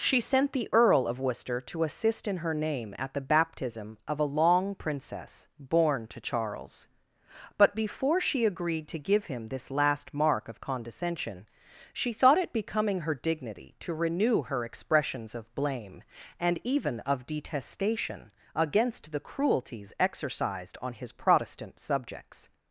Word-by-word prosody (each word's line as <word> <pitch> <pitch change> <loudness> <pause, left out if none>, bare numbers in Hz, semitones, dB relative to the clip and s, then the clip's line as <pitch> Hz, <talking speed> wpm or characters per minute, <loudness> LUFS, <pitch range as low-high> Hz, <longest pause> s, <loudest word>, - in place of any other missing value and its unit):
She 260 - +6
sent 270 +3 +3
the 255 -5 -1
earl 225 - +6
of 120 +2 -3
Worcester 125 -1 -1
to 165 +6 -3
assist 220 +9 +2
in 195 -2 -1
her 165 -2 -2
name 145 -9 -3
at 135 +1 -5
the 140 - -2
baptism 130 -8 0
of 150 0 -3
a 150 -2 +1
long 175 +6 +4
princess, 150 -7 -4
born 145 -4 +2
to 115 - -11
Charles; 110 -2 -3 0.7
but 205 0 +6
before 265 - 0
she 275 -9 +1
agreed 175 -7 0
to 165 - 0
give 205 +7 +2
him 120 -6 -7
this 130 +2 -4
last 145 0 +2
mark 145 -7 +1
of 115 - -12
condescension, 120 - -4 0.5
she 245 - 0
thought 260 +6 +7
it 370 - -1
becoming 215 -3 -1
her 155 -1 -1
dignity 125 - -5
to 170 - -4
renew 170 +8 +2
her 125 -4 -3
expressions 125 -2 0
of 115 -1 -10
blame, 130 -9 -4 0.4
and 175 0 +1
even 250 - -1
of 140 -1 -2
detestation, 155 - -1 0.2
against 205 +2 +1
the 145 -1 -5
cruelties 125 - -1
exercised - - 0
on - - -5
his - - -8
Protestant - - +1
subjects. - - -2
155 Hz, 150 wpm, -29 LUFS, 125-200 Hz, 0.7 s, thought